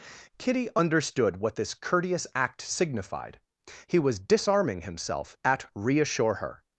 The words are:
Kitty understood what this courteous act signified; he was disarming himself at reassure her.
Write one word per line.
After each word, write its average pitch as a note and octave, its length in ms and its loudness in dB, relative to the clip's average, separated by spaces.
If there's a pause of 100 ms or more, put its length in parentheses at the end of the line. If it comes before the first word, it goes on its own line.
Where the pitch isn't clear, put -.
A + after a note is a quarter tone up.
(380)
Kitty B3 360 -2
understood D3 640 2
what G#2+ 180 -2
this G#2 200 -4
courteous F3+ 580 -2
act B2+ 280 -2
signified; G2 800 -4 (460)
he F3 120 2
was C3+ 200 2
disarming F3+ 640 2
himself D#2 640 -8
at C3 300 2
reassure A#2 600 0
her. - 280 -10 (140)